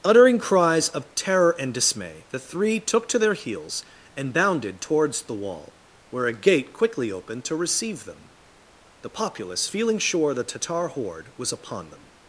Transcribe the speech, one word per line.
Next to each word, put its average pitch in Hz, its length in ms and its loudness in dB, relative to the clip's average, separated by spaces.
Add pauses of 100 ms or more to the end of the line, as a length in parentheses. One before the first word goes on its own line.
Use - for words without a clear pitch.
Uttering 240 360 8
cries 165 500 4
of - 240 -8
terror 180 460 2
and 135 120 -4
dismay, 92 600 -4
the 131 80 -6
three 214 400 -2
took 233 280 0
to 247 120 0
their 214 160 2
heels 85 500 -10 (320)
and 139 160 -6
bounded 139 480 0
towards 151 440 0
the 123 100 -10
wall, 92 400 -8 (360)
where 123 160 -4
a 117 120 -2
gate 147 340 2
quickly 143 400 -2
opened 113 320 -10
to 160 120 -6
receive 170 500 -6
them, - 240 -18 (720)
the - 80 -14
populace 98 580 -6
feeling 220 300 0
sure 156 360 0
the 123 120 -4
Tatar 170 440 -6
horde 92 460 -10
was 123 160 -6
upon 95 380 -12
them. - 220 -20 (160)